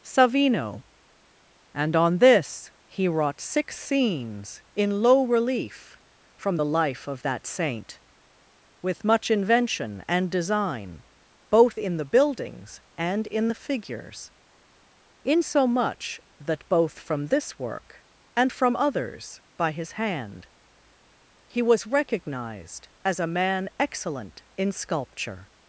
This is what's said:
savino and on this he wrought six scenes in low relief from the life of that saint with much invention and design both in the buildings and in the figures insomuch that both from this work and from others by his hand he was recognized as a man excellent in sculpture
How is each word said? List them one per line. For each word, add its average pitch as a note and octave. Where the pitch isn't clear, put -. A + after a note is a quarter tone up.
savino A#3+
and D3+
on E3+
this A#3+
he F#3+
wrought D#3
six -
scenes C3
in G3+
low C4
relief A#3
from F#3
the D#3
life D3+
of C#3
that C3
saint C3+
with F#3
much A3
invention G3+
and F3+
design E3
both A3+
in F#3+
the D#3
buildings C#3
and G3
in A3
the A3+
figures -
insomuch B3+
that D3+
both E3+
from D3
this C#4+
work -
and B3+
from B3
others A3
by D#3+
his D#3+
hand C#3+
he A#3+
was A3+
recognized B2+
as F#3+
a E3
man F#3
excellent C#3+
in F#3+
sculpture -